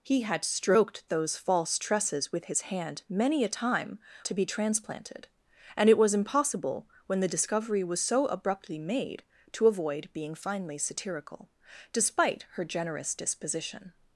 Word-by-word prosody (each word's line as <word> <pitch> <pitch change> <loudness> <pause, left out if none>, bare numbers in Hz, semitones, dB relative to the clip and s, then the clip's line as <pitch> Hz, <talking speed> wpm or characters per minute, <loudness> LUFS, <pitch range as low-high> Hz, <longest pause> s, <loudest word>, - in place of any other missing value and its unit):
He 270 -2 +2
had 165 -8 -2
stroked 200 +1 +3
those 160 -1 0
false 170 -3 +2
tresses 205 -10 0
with 170 0 -4
his - - +1
hand 170 -7 -6
many 240 +8 +2
a 210 - 0
time 235 +1 -2 0.2
to 220 - -3
be 195 -2 +2
transplanted, 215 +3 -3 0.5
and 210 +1 +7
it 220 - +10
was 215 -2 +6
impossible 280 +8 0 0.2
when 190 0 0
the 185 - +2
discovery 210 +3 0
was 175 0 -1
so 260 +8 +3
abruptly 190 -4 -4
made 195 +13 -4 0.3
to 225 - +6
avoid 165 -4 -1
being 155 0 -8
finely 175 -3 -6
satirical, 160 +1 -5 0.4
despite 230 +8 +3
her 180 - -5
generous 165 -1 -3
disposition. 165 +3 -4
195 Hz, 150 wpm, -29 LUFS, 165-220 Hz, 0.5 s, it